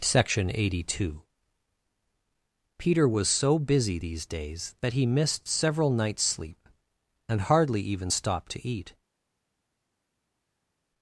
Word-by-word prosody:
Section 90 -3 +3
eighty 95 -5 -2
two 80 -6 -4 1.6
Peter 170 -4 +4
was 105 -5 +1
so 145 +3 +4
busy 135 - +1
these 80 -2 -8
days 80 +3 -8
that 125 -2 -2
he 130 +1 +1
missed 145 +5 +1
several 155 -1 +2
nights' 110 -5 -1
sleep, 80 +1 -1 0.6
and 110 -3 -1
hardly 145 -3 +3
even 95 -2 -5
stopped - - -1
to 125 - -9
eat. 115 -7 -7
110 Hz, 115 wpm, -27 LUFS, 90-140 Hz, 1.6 s, Peter